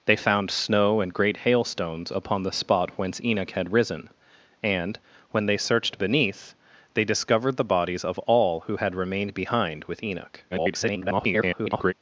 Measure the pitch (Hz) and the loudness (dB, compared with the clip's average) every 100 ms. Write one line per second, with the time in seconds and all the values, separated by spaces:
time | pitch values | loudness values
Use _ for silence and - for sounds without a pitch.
0 | - 107 117 101 95 - - 104 101 107 | 4 2 4 2 0 -4 2 4 4 2
1 | 90 - 104 98 123 123 117 - 87 82 | 0 0 0 2 2 2 2 -4 -4 -4
2 | 87 98 - 101 92 - - 98 90 - | -6 -6 -2 -2 -2 -6 2 2 2 -4
3 | 95 - 120 104 92 - 87 110 117 76 | -6 -4 -2 -2 -2 -4 0 2 2 -4
4 | - _ _ _ _ _ 107 92 87 110 | -10 _ _ _ _ _ -2 0 -2 -6
5 | _ - _ 113 104 104 - 117 - - | _ -20 _ 0 2 0 2 2 0 -2
6 | 98 139 110 - - _ _ - _ - | 0 2 2 -4 -18 _ _ -20 _ -2
7 | 107 107 - 113 131 131 113 92 87 90 | 0 -2 2 2 2 -2 2 2 2 -2
8 | 82 90 - 120 98 82 - 101 101 92 | -4 -4 2 4 4 0 -4 -2 -2 -2
9 | 92 95 101 95 92 120 90 78 - 85 | -4 -2 -4 -6 -2 0 -2 -4 -10 -8
10 | 110 87 - - _ 92 87 90 110 98 | -6 -8 -10 -20 _ -2 -2 -2 -4 -2
11 | 92 98 107 90 92 87 107 - 92 - | -2 0 0 0 0 -2 -2 0 0 0